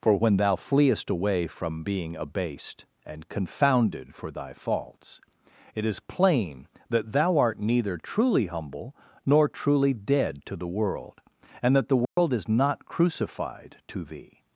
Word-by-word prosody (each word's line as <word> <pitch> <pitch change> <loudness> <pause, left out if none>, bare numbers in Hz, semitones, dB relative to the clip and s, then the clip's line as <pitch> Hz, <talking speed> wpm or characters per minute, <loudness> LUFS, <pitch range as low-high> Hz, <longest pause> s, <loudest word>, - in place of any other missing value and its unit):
For 105 -3 +5
when 110 -2 +4
thou 100 -1 +3
fleest 140 +3 +2
away 90 -1 0
from 80 -1 -6
being 90 -4 -4
abased 80 -1 -6 0.2
and 80 +1 -13
confounded 110 - +1
for - - -9
thy - - -9
faults, - - -6 0.5
it 110 - -2
is 110 -4 -2
plain 105 - +1 0.2
that 115 -2 0
thou 155 +6 +3
art 120 -6 +3
neither 105 -3 0
truly 215 - +1
humble 85 - -8 0.3
nor 150 +2 +6
truly 140 -1 +2
dead 110 - -1
to 100 - -7
the 90 -1 -7
world, 100 +3 -4 0.4
and 125 +2 +4
that 135 - +3
the 130 -3 +3
world 165 +4 +1
is 115 - -2
not 135 +6 +1
crucified 170 -1 -2
to - - -7
thee. - - -16
110 Hz, 155 wpm, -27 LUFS, 90-140 Hz, 0.5 s, nor